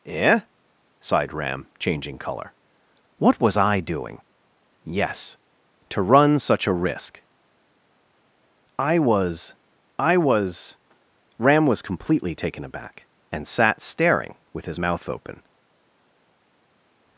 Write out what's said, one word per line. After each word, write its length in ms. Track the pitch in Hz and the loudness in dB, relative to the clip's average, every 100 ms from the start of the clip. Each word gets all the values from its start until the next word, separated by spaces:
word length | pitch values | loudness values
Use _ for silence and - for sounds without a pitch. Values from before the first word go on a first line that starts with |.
"Eh?" 360 | - 80 110 214 - _ _ _ _ _ | -8 0 2 2 -2 _ _ _ _ _
sighed 320 | - 87 71 | -2 0 0
Ram, 360 | 76 69 67 67 _ | -4 -6 -6 -10 _
changing 400 | - 78 71 65 | -4 -4 -6 -10
colour; 380 | - 58 50 _ _ _ _ _ _ _ | -10 -10 -12 _ _ _ _ _ _ _
"what 200 | 185 - | 2 4
was 160 | 117 | 2
I 260 | 101 101 101 | 4 2 2
doing?" 380 | 82 78 58 53 _ _ _ _ _ _ | -2 -6 -8 -14 _ _ _ _ _ _
"Yes, 540 | 78 90 87 - - - _ _ _ _ _ | -8 -4 -2 -4 -6 -8 _ _ _ _ _
to 120 | - | -4
run 380 | 92 135 147 147 | 4 6 6 2
such 260 | - 107 | 2 0
a 80 | - | 2
risk." 480 | 90 90 - - - _ _ _ _ _ _ _ _ _ _ _ _ _ _ _ - | 0 -2 -4 -12 -16 _ _ _ _ _ _ _ _ _ _ _ _ _ _ _ -4
"I 180 | 139 170 | 0 2
was 560 | 135 104 92 82 - - _ _ _ - | 4 4 2 -4 -10 -16 _ _ _ -2
I 180 | 143 180 | 2 4
was" 600 | 151 110 98 85 - - _ _ _ _ _ - | 4 2 0 -6 -12 -16 _ _ _ _ _ 0
Ram 300 | 139 151 156 | 4 6 4
was 160 | 104 | 2
completely 500 | - 90 - 156 87 | -2 -8 0 0 0
taken 300 | 80 82 - | -4 -6 -6
aback, 420 | 135 - 113 - _ _ _ | -12 -12 -14 -20 _ _ _
and 160 | - - | -8 -4
sat 320 | - 110 - | 2 2 2
staring, 580 | - - 165 104 - - _ | -4 0 2 0 -4 -16 _
with 120 | 82 | -12
his 140 | - 80 | -8 -4
mouth 320 | 87 85 - | -2 -2 -6
open. 340 | 62 - - _ _ _ _ _ _ _ _ _ _ _ _ _ _ _ _ _ | -10 -12 -18 _ _ _ _ _ _ _ _ _ _ _ _ _ _ _ _ _